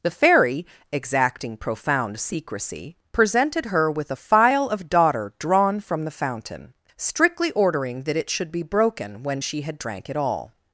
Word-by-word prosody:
The 175 - 0
fairy, 175 - +5 0.3
exacting 130 -4 -1
profound 115 0 -2
secrecy, 150 - -7
presented 245 +8 +2
her 160 -7 +2
with 150 -1 -6
a 135 - -4
phial 245 - +4
of 195 -7 -5
daughter 150 -12 +3
drawn 195 +5 +2
from 165 -6 -5
the 155 - -6
fountain, 130 -6 -7 0.2
strictly 340 0 +2
ordering 140 -10 0
that 150 +2 -2
it 160 - -3
should 180 -4 -2
be 170 0 -4
broken 170 - -1
when 140 -1 -4
she 150 +2 -4
had 155 +1 -8
drank 110 -3 -9
it 135 - -7
all. 135 -6 -3
155 Hz, 160 wpm, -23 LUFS, 130-200 Hz, 0.3 s, fairy